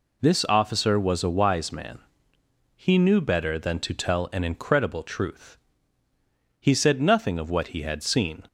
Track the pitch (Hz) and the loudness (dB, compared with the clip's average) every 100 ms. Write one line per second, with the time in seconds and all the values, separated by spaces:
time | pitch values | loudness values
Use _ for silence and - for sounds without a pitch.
0 | _ _ 139 185 - 104 107 110 110 104 | _ _ 2 2 2 2 2 0 2 2
1 | 95 90 92 87 101 87 - 78 - - | 2 0 0 2 2 0 -4 -10 -14 -16
2 | _ _ _ _ _ _ _ _ - 185 | _ _ _ _ _ _ _ _ 2 4
3 | 180 208 147 87 82 80 85 85 - 90 | 4 2 2 0 0 -4 -4 -4 -4 -6
4 | - 90 87 95 85 82 - 147 113 85 | -2 0 -2 -4 -4 -6 0 0 0 -6
5 | - - 90 - - - _ _ _ _ | -10 -6 -6 -6 -20 -20 _ _ _ _
6 | _ _ _ _ _ _ - 131 151 131 | _ _ _ _ _ _ 0 4 2 2
7 | 156 220 - 85 80 85 80 82 76 76 | 2 2 0 -4 -2 -2 -2 -6 -6 -6
8 | - 131 87 78 - | -2 0 -2 -6 -18